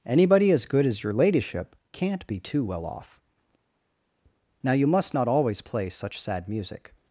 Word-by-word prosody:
"Anybody 195 +4 +5
as 155 - +4
good 140 0 +2
as 115 -4 -1
your 105 - -3
Ladyship 160 - +1 0.2
can't 190 0 -4
be 105 -4 -7
too 140 +8 -3
well 90 -6 -6
off. - - -12 1.4
Now 130 -1 +1
you 140 +1 +3
must 180 -1 +2
not 125 -3 +1
always 120 -7 +1
play 105 -6 -5
such 100 +2 -5
sad 90 -3 -2
music. 105 -3 -9
125 Hz, 170 wpm, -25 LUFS, 105-155 Hz, 1.4 s, Anybody